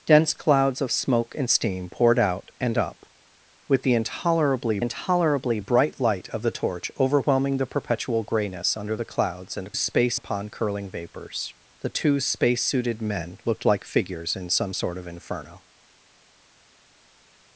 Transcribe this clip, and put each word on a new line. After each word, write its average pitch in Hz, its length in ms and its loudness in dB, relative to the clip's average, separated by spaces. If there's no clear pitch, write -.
Dense 156 280 6
clouds 139 480 2
of 131 100 0
smoke - 440 0
and 127 140 -2
steam 92 400 -2
poured 120 280 4
out 98 420 0
and 120 180 0
up. 87 280 -4
With 135 160 2
the 131 100 2
intolerably 123 840 0
intolerably 135 800 0
bright 123 420 2
light 107 300 0
of 110 120 -4
the 120 80 2
torch 92 480 -4
overwhelming 135 600 2
the 131 80 0
perpetual 120 560 -2
grayness 101 540 -2
under 107 200 -4
the 98 80 -4
clouds 95 520 -4
and 92 180 -8
space - 440 0
upon 104 360 -6
curling 101 400 -4
vapors, 85 640 -10
the - 100 -4
two 143 300 0
space 123 440 0
suited 120 360 -2
men 101 440 -4
looked 113 200 -2
like 104 200 2
figures 90 520 -2
in 90 140 -8
some 98 240 -2
sort 90 240 -4
of 90 100 -10
inferno. 85 560 -10